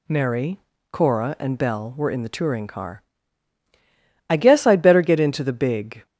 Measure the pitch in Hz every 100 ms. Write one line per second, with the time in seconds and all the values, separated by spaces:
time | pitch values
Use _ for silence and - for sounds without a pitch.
0 | _ 151 131 120 143 196 _ _ _ -
1 | 156 113 123 156 135 127 131 107 110 131
2 | 147 127 113 - 160 117 104 - 92 -
3 | _ _ _ _ _ _ _ _ _ _
4 | _ _ _ 160 233 294 247 190 180 180
5 | 170 160 151 139 135 120 131 113 110 113
6 | _